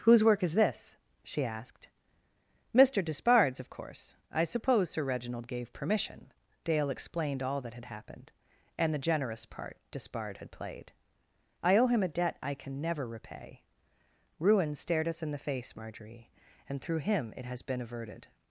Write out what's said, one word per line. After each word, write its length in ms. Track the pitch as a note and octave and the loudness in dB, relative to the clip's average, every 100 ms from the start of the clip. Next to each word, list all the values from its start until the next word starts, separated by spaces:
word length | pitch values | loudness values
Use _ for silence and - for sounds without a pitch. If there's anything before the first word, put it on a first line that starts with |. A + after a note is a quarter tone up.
"Whose 200 | - A#3 | 10 8
work 180 | G#3+ G#3 | 8 4
is 140 | F3 | 2
this?" 420 | F3 F3+ - - - _ _ | 4 2 2 -8 -10 _ _
she 240 | - - | -6 -2
asked. 440 | B2 A2 A#2+ _ - _ _ _ _ _ _ _ _ | -2 -4 -10 _ -20 _ _ _ _ _ _ _ _
"Mister 300 | A#3 C4+ G#3 | 6 6 6
Despard's, 560 | D#3+ D3+ - A#3+ C#3+ C3 | -2 0 4 6 4 0
of 100 | B2 | -10
course! 460 | - - - - - _ | -12 -10 -10 -12 -14 _
I 140 | D3 | -2
suppose 440 | E3+ A#3 - A#3 F3+ | 0 0 2 2 2
Sir 140 | - | 0
Reginald 420 | C#3 B2+ A#2+ A#2+ A#2 | -2 -2 -4 -6 -6
gave 260 | B2 A#2+ | -6 -6
permission," 600 | - D3 G#3+ - - - _ _ _ | -6 -2 0 -2 -8 -18 _ _ _
Dale 260 | - D#3 C#3+ | -2 0 0
explained 540 | - - E3+ D3+ C3+ | 0 -2 -2 -2 -2
all 180 | C3 C#3 | -2 -4
that 140 | B2 | -6
had 100 | A#2 | -10
happened, 460 | A#2 G#2+ - - B2 _ _ _ _ - | -10 -12 -12 -16 -16 _ _ _ _ -2
and 160 | D#3+ | 0
the 120 | D3+ D3 | 0 0
generous 380 | D#3 B2+ A2+ | 0 0 -4
part 320 | - - A2 - _ | -8 -8 -10 -12 _
Despard 460 | C3+ - A#2 G#2+ G2 | -4 -4 -4 -6 -8
had 120 | G2+ | -12
played. 420 | - G2 C2+ - _ _ _ _ _ _ _ | -8 -8 -8 -14 _ _ _ _ _ _ _
"I 160 | E3+ G3+ | 2 4
owe 80 | |
him 160 | B3 A#3+ | 4 2
a 60 | F#3 | 2
debt 320 | D#3+ F3 - | 0 -2 -2
I 140 | C#3 | -6
can 260 | C#3+ - C3+ | -6 -6 -4
never 260 | D#3+ D#3 A#2+ | -2 -2 -4
repay. 540 | A2+ - - A#2+ C3 _ _ _ _ _ _ _ _ | -8 -12 -14 -14 -18 _ _ _ _ _ _ _ _
Ruin 340 | E3+ G#3+ D#3 | 4 4 4
stared 340 | D3 - D#3+ D#3+ | -2 0 0 0
us 140 | D#3+ | -2
in 80 | D3+ | -4
the 80 | D3 | -4
face, 380 | - C3 - | -4 -4 -4
Marjorie, 560 | - A2 G#2+ G#2+ A2 - _ - _ - | -6 -10 -10 -14 -16 -20 _ -20 _ -8
and 140 | C#3 | -6
through 240 | - D#3+ | -2 -2
him 260 | D3+ G3 A#2 - | 2 0 -2 -8
it 80 | |
has 160 | B2 B2 | -8 -8
been 180 | - B2+ | -4 -4
averted. 480 | A#2 A#2+ A2+ - - _ _ | -4 -6 -8 -12 -16 _ _